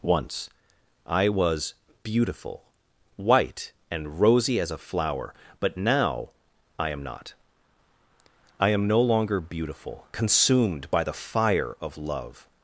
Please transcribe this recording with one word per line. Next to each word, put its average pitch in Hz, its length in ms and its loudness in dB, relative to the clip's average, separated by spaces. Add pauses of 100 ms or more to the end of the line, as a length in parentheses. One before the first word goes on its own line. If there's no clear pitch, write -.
Once 82 460 0 (560)
I 95 240 2
was 87 460 0 (260)
beautiful, 104 640 -4 (520)
white 101 540 0 (200)
and 78 280 -6
rosy 117 400 4
as 82 120 -2
a 78 80 -6
flower; 73 560 -4 (240)
but - 180 -2
now 98 540 0 (460)
I 80 120 -2
am 71 140 -6
not. 62 300 -12 (1300)
I 101 80 4
am 101 180 2
no 110 140 4
longer 110 400 2
beautiful, 80 720 -8
consumed 110 760 2
by 82 140 2
the 80 80 -4
fire 95 720 0
of 78 160 -8
love. 71 500 -8 (160)